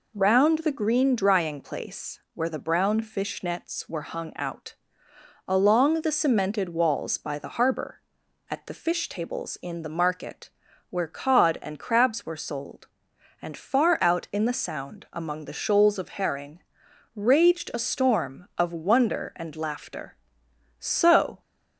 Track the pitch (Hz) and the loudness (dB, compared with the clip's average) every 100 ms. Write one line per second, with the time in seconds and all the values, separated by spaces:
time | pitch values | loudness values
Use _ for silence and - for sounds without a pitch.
0 | _ 202 196 240 302 320 320 269 214 247 | _ 0 4 6 6 4 0 0 0 2
1 | 269 240 196 190 160 147 - 151 - - | 2 4 4 4 2 -4 -6 -8 -8 -10
2 | - - _ - 160 160 160 170 196 214 | -14 -14 _ -4 -4 -2 0 2 2 0
3 | 220 - 196 - 180 170 - - - 156 | -2 -4 -4 -4 -4 -6 -8 -12 -6 -8
4 | 147 165 165 - 139 - - - _ _ | -6 -8 -8 -6 -8 -8 -16 -20 _ _
5 | _ - - _ - 190 202 220 277 320 | _ -20 -20 _ -2 2 4 4 4 2
6 | 311 - 285 220 190 208 185 165 165 143 | -2 0 2 2 2 -2 -4 0 0 0
7 | - - 151 147 143 - 254 - - - | -4 -6 -4 -6 -6 0 0 2 -6 -12
8 | _ _ _ _ _ - - 160 - 339 | _ _ _ _ _ -10 -8 -6 -2 -2
9 | - - 165 - - - 180 170 156 165 | -4 -8 -6 -6 -8 -10 -8 -8 -6 0
10 | 180 180 143 - - _ _ _ _ 180 | 0 0 -12 -12 -20 _ _ _ _ -4
11 | 160 - 269 254 170 160 - 151 - 233 | -4 -4 2 4 4 2 -8 -10 0 2
12 | 254 214 - 156 - 139 139 - - _ | 2 0 -10 -10 -6 -8 -8 -16 -20 _
13 | _ _ _ _ 160 151 - - 330 339 | _ _ _ _ -12 -12 -2 2 2 4
14 | 175 180 - 202 220 247 - 151 139 202 | 2 2 0 0 0 -2 -6 -6 -8 -12
15 | - - 160 156 143 151 - 208 208 202 | -12 -8 -6 -6 -8 -6 2 4 4 2
16 | 180 - 185 139 143 165 _ _ _ _ | -8 -4 -2 -2 -8 -18 _ _ _ _
17 | _ 214 208 294 349 349 - 233 - - | _ -4 2 6 6 4 -4 -6 -6 0
18 | 262 202 135 135 180 - 175 170 165 247 | 2 2 -2 -10 -12 -2 -2 -2 2 4
19 | 240 - 156 - 165 156 156 147 - - | 4 0 -6 -8 -8 -4 -6 -6 -10 -12
20 | - _ _ _ _ _ _ _ - - | -12 _ _ _ _ _ _ _ -6 2
21 | 339 247 - - _ _ _ | 6 6 4 -8 _ _ _